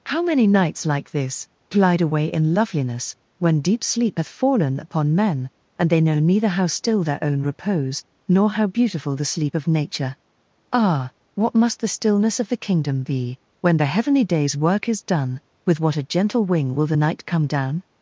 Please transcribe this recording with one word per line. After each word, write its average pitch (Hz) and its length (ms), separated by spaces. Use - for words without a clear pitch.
How 311 160
many 311 240
nights 196 400
like 143 260
this 135 360
glide 180 320
away 151 260
in 156 260
loveliness, 139 640
when 160 220
deep 190 220
sleep 233 360
hath 160 120
fallen 185 520
upon 151 340
men, 160 360
and 175 120
they 165 100
know 156 180
neither 190 300
how 185 180
still 208 380
their 147 180
own 143 200
repose, 143 600
nor 196 260
how 214 140
beautiful 185 500
the 143 100
sleep 151 300
of 151 140
nature! 143 480
Ah, 170 400
what 226 220
must 226 240
the 226 80
stillness 208 520
of 214 100
the 247 80
kingdom 147 460
be? 127 340
When 170 160
the 151 80
heavenly 233 380
day's 147 320
work 170 320
is 226 140
done, 135 380
with 160 140
what 160 160
a 143 80
gentle 208 400
wing 151 320
will 151 100
the 151 120
night 151 300
come 156 220
down! 139 360